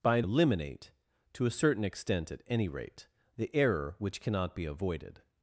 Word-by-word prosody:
By 120 0 +6
eliminate, 110 - +2 0.4
to 125 - -2
a 120 - +3
certain 145 -3 +3
extent 90 -3 -2
at - - -10
any 115 -5 +1
rate, 70 - -11 0.3
the - - -4
error 100 - +3
which 100 -1 -4
cannot 95 -6 -1
be 90 - -5
avoided. 80 +1 -5
100 Hz, 165 wpm, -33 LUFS, 85-120 Hz, 0.4 s, By